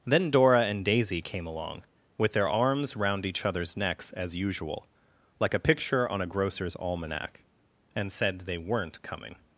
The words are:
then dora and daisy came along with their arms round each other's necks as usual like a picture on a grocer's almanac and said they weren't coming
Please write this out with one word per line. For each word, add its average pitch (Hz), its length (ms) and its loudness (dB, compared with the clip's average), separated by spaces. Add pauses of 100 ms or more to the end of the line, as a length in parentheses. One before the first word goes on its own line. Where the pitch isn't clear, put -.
then 156 260 4
dora 131 320 8
and 104 200 0
daisy 101 380 2
came 87 240 -8
along 80 380 -8 (340)
with 110 160 2
their 101 160 4
arms 135 460 2
round 101 300 0
each 90 200 -4
other's 90 300 -2
necks 95 380 -2
as 90 220 -6
usual 90 520 -4 (520)
like 101 140 2
a 127 60 0
picture 135 480 2
on 98 140 -2
a 90 60 -2
grocer's 95 500 -2
almanac 82 680 -6 (520)
and 98 160 -4
said 95 300 -2
they 90 160 -6
weren't 87 460 -4
coming - 320 -12 (220)